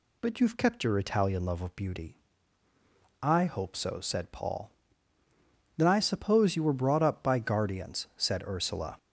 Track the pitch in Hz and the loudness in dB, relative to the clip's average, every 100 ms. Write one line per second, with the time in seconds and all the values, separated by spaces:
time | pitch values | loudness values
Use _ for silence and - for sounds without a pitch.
0 | _ _ 233 226 240 - 240 - 120 101 | _ _ -6 2 0 4 0 2 2 2
1 | - 107 98 95 90 87 90 - 98 87 | 2 2 2 2 0 -2 -4 -4 -6 -6
2 | 82 - _ _ _ _ _ _ _ _ | -10 -16 _ _ _ _ _ _ _ _
3 | _ _ 139 170 180 104 95 - - 90 | _ _ 2 2 2 -2 -6 -6 -6 -6
4 | - 95 85 - 95 - 104 _ _ _ | -4 -6 -6 -8 -6 -6 -10 _ _ _
5 | _ _ _ _ _ _ _ - 165 208 | _ _ _ _ _ _ _ 0 2 4
6 | - 202 - 220 202 165 156 135 131 151 | 0 -2 2 4 4 2 0 0 2 4
7 | 156 - 135 127 113 107 104 95 - - | 2 2 0 0 2 0 0 -4 -8 -10
8 | - - - 95 98 95 - 92 78 - | -12 -6 -2 -2 -4 -6 -4 -4 -8 -10
9 | _ | _